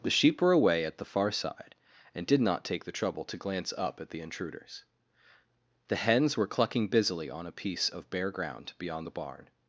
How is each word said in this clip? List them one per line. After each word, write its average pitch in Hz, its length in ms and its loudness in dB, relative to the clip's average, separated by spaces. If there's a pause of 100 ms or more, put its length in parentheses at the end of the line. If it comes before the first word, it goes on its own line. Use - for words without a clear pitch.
The 101 80 -4
sheep 151 320 4
were 180 100 6
away 92 340 6
at 80 120 -6
the - 80 -10
far 101 260 0
side, - 440 -8 (400)
and 87 100 -6
did 139 160 4
not 95 240 2
take 90 200 -4
the - 60 -8
trouble 85 340 -4
to - 120 -10
glance 95 400 -4
up 92 240 -4
at - 80 -10
the 82 120 -8
intruders. - 640 -10 (1040)
The 107 60 2
hens 127 400 4
were 104 120 2
clucking 117 400 0
busily 95 420 2
on 80 160 -8
a 85 60 -10
piece - 380 -4
of 87 200 -10
bare 92 220 -2
ground 76 460 -8
beyond 82 300 -6
the 85 60 -10
barn. 69 380 -10 (180)